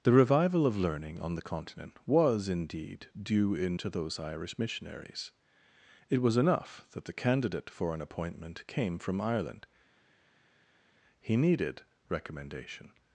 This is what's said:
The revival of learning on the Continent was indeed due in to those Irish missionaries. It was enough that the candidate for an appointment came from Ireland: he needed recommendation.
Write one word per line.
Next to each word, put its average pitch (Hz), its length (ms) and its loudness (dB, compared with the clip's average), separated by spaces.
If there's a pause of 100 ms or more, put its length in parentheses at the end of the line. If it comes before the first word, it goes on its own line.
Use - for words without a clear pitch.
The 120 80 8
revival 147 540 6
of 117 100 2
learning 78 440 -2
on 85 160 -4
the 80 80 -6
Continent 80 500 -8 (140)
was 120 420 2
indeed 87 600 -6 (120)
due 104 320 2
in 87 260 -2
to 92 140 -6
those 80 280 -6
Irish 78 400 -8
missionaries. - 720 -8 (760)
It 127 140 2
was 117 160 4
enough - 540 2
that - 120 -12
the - 80 -10
candidate 123 580 0
for 85 240 -2
an 80 60 -6
appointment 82 680 -8
came 92 300 -2
from 95 220 -2
Ireland: 107 460 -4 (1500)
he 110 140 0
needed 123 480 2 (260)
recommendation. 71 840 -8 (220)